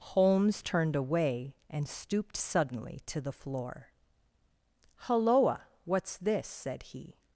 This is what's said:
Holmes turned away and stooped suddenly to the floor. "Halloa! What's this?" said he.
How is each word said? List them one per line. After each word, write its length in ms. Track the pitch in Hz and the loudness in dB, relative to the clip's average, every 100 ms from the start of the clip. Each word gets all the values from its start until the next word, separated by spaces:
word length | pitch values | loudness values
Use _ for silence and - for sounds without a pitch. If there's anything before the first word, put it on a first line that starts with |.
Holmes 600 | - - 190 190 208 208 | 0 4 6 6 4 0
turned 320 | - 175 160 | -2 0 2
away 580 | 147 131 165 151 123 127 - _ | 0 0 2 2 0 -8 -14 _
and 180 | 151 143 | -6 -6
stooped 480 | - - 208 - | -8 -2 -2 -2
suddenly 640 | - - 180 139 120 - - | -8 0 0 0 -4 -8 -12
to 160 | - 156 | -8 -6
the 100 | 139 | -6
floor. 600 | - 139 135 123 - 120 _ _ _ _ _ _ _ _ _ _ _ | -10 -8 -6 -6 -12 -20 _ _ _ _ _ _ _ _ _ _ _
"Halloa! 680 | - 233 226 254 196 117 - _ | 0 2 6 6 4 0 -10 _
What's 340 | - 190 - - | -2 -2 -2 -4
this?" 300 | 185 202 - | -2 -2 -4
said 360 | - 135 127 | -10 -8 -8
he. 360 | - 131 - - _ | -10 -14 -16 -20 _